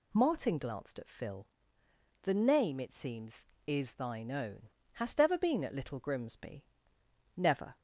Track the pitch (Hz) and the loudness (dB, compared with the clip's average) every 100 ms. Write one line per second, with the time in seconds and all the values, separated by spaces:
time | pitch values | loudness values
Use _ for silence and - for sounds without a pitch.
0 | _ 208 269 330 247 156 120 104 - - | _ 4 4 4 0 0 -4 -6 -6 -10
1 | - - 110 95 - _ _ _ _ _ | -10 -8 -8 -8 -14 _ _ _ _ _
2 | _ _ - 196 233 302 196 135 127 - | _ _ -2 2 4 4 2 -2 -4 -4
3 | 131 113 110 - - _ - 143 131 - | -4 -6 -10 -12 -16 _ -2 -2 -2 -4
4 | 127 113 113 139 113 101 - _ _ - | -6 -4 -4 -4 -4 -8 -18 _ _ -6
5 | 233 - 311 359 349 254 131 135 - 135 | 0 6 6 6 2 2 0 -4 -6 -6
6 | - 135 113 - - 139 _ _ _ _ | -4 -4 -4 -8 -10 -12 _ _ _ _
7 | _ _ _ - 175 139 - - | _ _ _ 2 2 2 -2 -14